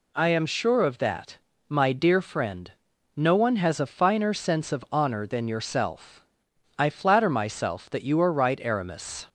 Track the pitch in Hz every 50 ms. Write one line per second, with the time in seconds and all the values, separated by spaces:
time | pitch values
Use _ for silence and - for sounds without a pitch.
0 | _ _ _ - 160 170 170 165 160 151 - - - 233 247 247 190 143 123 -
1 | 131 110 92 - - - - _ _ _ _ _ _ _ 147 143 135 131 131 127
2 | 160 170 180 190 180 - - 160 123 104 95 90 87 - - _ _ _ _ _
3 | _ _ _ 143 151 165 180 208 226 247 254 208 180 165 156 - 143 - - -
4 | 180 185 214 220 208 214 202 - - - 165 156 156 - 156 127 - _ - 151
5 | 151 135 117 104 107 101 - 120 117 113 110 113 - - - 135 110 87 78 -
6 | - - - - _ _ _ _ _ _ _ _ _ _ _ - 143 151 - -
7 | - 190 196 226 226 185 139 113 104 107 - - - 95 85 95 - - - -
8 | - 131 147 160 175 180 160 143 127 127 135 - - 120 110 101 90 90 87 -
9 | - - - - - -